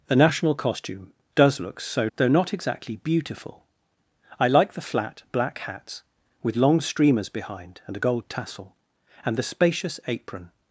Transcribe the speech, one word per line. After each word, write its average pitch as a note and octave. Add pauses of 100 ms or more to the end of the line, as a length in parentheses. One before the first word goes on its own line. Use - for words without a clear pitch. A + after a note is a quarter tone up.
The C3
national D3+
costume G2 (240)
does C#3+
look F2+
so -
though B2+
not E3
exactly B2+
beautiful. - (760)
I B2+
like D#3
the -
flat, -
black B2
hats - (400)
with A2+
long D3
streamers C#3
behind F#2
and G2
a G2+
gold B2
tassel, - (500)
and A#2
the B2
spacious -
apron. F#2+ (200)